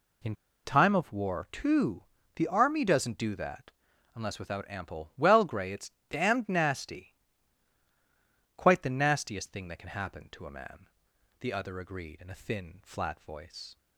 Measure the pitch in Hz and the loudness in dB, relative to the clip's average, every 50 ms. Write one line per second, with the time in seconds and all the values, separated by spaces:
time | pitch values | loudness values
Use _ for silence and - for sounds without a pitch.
0 | _ _ _ _ - 113 104 _ _ _ _ _ _ - - 139 165 190 202 185 | _ _ _ _ -6 -6 -6 _ _ _ _ _ _ 4 6 6 8 8 6 2
1 | - - - 101 101 95 90 80 78 _ - - - 285 302 302 226 131 90 90 | 0 0 -4 -2 -2 -2 -2 -4 -6 _ -12 -4 0 2 4 4 4 2 0 -4
2 | - _ _ _ _ _ _ - 160 - 180 208 247 285 311 311 269 190 165 131 | -12 _ _ _ _ _ _ -2 -2 2 4 4 4 4 4 0 4 4 4 4
3 | - 120 107 - 117 110 101 87 80 71 69 - - - _ _ _ _ _ _ | 4 -2 -4 -4 -4 -4 -2 -4 -6 -6 -6 -10 -16 -20 _ _ _ _ _ _
4 | _ _ _ 117 110 104 95 - 101 - 101 98 - - 101 95 87 - 87 80 | _ _ _ -6 -6 -6 -6 -6 -6 -6 -6 -6 -6 -8 -8 -10 -8 -8 -8 -10
5 | 78 - _ - 139 180 214 226 208 147 - 101 92 92 98 - - - _ _ | -10 -12 _ 2 6 8 8 8 6 2 -2 -4 -2 -4 -6 -8 -10 -14 _ _
6 | _ _ - 143 175 202 240 262 214 - 185 170 160 147 135 - - - - - | _ _ -2 0 2 2 2 0 0 0 0 2 2 2 0 -2 -6 -10 -12 -14
7 | - _ _ _ _ _ _ _ _ _ _ _ _ _ _ _ _ _ _ _ | -14 _ _ _ _ _ _ _ _ _ _ _ _ _ _ _ _ _ _ _
8 | _ _ _ _ _ _ _ _ _ _ _ - - 185 185 - - 135 127 131 | _ _ _ _ _ _ _ _ _ _ _ 4 6 6 6 6 2 -4 0 2
9 | 143 147 147 139 - - 110 92 - - - 104 92 85 85 - - 90 - 101 | 2 2 2 0 -2 -8 -8 -8 -8 -8 -10 -10 -8 -8 -10 -12 -12 -10 -6 -6
10 | 98 90 - 80 76 - - - 90 76 69 67 65 - 67 - - _ _ _ | -6 -6 -8 -14 -16 -16 -16 -14 -12 -12 -12 -12 -12 -14 -16 -18 -20 _ _ _
11 | _ _ _ _ _ _ _ _ - 123 98 98 95 98 92 92 90 - 98 92 | _ _ _ _ _ _ _ _ -6 -4 -4 -4 -6 -6 -8 -10 -10 -8 -8 -10
12 | 85 78 76 - 90 92 92 - - - 113 101 90 80 87 95 _ - - - | -8 -10 -12 -16 -14 -16 -16 -14 -6 -4 -4 -4 -4 -10 -16 -20 _ -12 -6 -4
13 | 92 80 73 _ _ - 78 73 82 95 - - - - - _ _ _ _ | -4 -4 -4 _ _ -12 -12 -12 -12 -14 -14 -16 -16 -16 -18 _ _ _ _